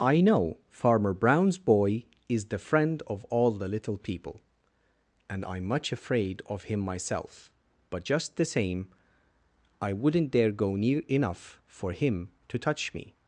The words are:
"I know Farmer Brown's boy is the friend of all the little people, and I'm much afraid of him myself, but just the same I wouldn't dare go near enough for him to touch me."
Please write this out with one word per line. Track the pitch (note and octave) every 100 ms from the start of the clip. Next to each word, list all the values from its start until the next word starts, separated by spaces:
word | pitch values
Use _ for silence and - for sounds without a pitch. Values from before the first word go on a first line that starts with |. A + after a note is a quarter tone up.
"I | B2 D#3
know | F#3 F3 E2+ - _
Farmer | - A#2+ A2+ G2+
Brown's | F#2 A2+ D3+ F#3+ F3+
boy | - G#2 G2+ A2 - _ -
is | A#2
the | G#2 G2+
friend | - D#3 D#3 D#3
of | - G2+
all | - A#2 A#2+
the | G#2 F#2+
little | G#2+ - G2+
people, | - F2 D#2 - _ _ _ _ _ _ _ _ -
and | G2
I'm | G2 F#2
much | F#2 C#3+ -
afraid | A#2+ - B2+ G2 F#2+ -
of | G#2
him | - G#2
myself, | F#2+ F#2 - G2 - - - _ _ _ _
but | F#2
just | - D3 - -
the |
same | E3 C#3 F#2+ F2+ F#2+ _ _ _ _ _ _ _ _ _
I | G#2
wouldn't | G2 C#3+ E3+ D3
dare | B2 A2
go | G#2 G2+ G2
near | A2+ C#3+ -
enough | C3+ A2+ - - - _
for | - F#2+
him | E2+ D3 F#2 F2 _ _
to | B2
touch | D#3 D3+ -
me." | - - _